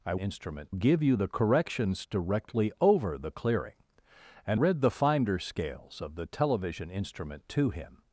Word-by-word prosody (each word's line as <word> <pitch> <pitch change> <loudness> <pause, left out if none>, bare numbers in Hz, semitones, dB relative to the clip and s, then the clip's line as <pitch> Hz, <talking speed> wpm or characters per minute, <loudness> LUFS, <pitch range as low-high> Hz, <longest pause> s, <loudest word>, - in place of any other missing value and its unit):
I 85 - -2
instrument 95 -4 -8
give 140 - +3
you 135 -3 +5
the 100 -4 0
corrections 110 - +1
directly 105 +3 -1
over 200 +2 +5
the - - -8
clearing." 115 -2 -2 0.7
And 105 +2 +1
read 160 +7 +3
the 130 -2 +5
finder 140 -10 +2
scales - - -7
of 75 - -9
the 85 -1 -7
television 95 - -2
instrument 90 -6 -8
to 145 -3 +2
him. - - -13
105 Hz, 155 wpm, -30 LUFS, 95-140 Hz, 0.7 s, you